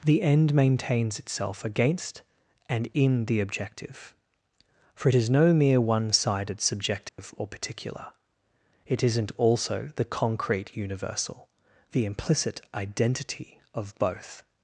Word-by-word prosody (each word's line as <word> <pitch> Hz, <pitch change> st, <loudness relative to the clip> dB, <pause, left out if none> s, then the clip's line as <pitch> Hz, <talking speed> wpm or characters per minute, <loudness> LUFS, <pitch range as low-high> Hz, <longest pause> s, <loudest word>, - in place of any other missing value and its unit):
The 155 Hz, +1 st, +5 dB
End 150 Hz, 0 st, +5 dB
maintains 125 Hz, -5 st, +2 dB
itself 100 Hz, +2 st, -6 dB
against 120 Hz, -, -1 dB, 0.4 s
and 115 Hz, 0 st, -2 dB
in 130 Hz, -5 st, +3 dB
the 110 Hz, -1 st, 0 dB
objective: 100 Hz, -1 st, -7 dB, 0.8 s
for -, -, +2 dB
it 130 Hz, -, +4 dB
is 120 Hz, -2 st, +3 dB
no 160 Hz, +6 st, +6 dB
mere 135 Hz, -5 st, +5 dB
one 110 Hz, -1 st, +1 dB
sided 100 Hz, -1 st, +2 dB
subjective 105 Hz, -3 st, -2 dB
or -, -, -6 dB
particular, -, -, -9 dB, 0.8 s
it -, -, -2 dB
isn't 115 Hz, -4 st, +1 dB
also 120 Hz, +4 st, +1 dB
the 120 Hz, -, -1 dB
concrete 110 Hz, -3 st, -2 dB
universal, 100 Hz, -3 st, -6 dB, 0.4 s
the 120 Hz, -4 st, +1 dB
implicit 115 Hz, +3 st, -1 dB
identity 115 Hz, +7 st, -3 dB
of 105 Hz, -3 st, -8 dB
both. -, -, -4 dB
115 Hz, 125 wpm, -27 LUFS, 105-135 Hz, 0.8 s, no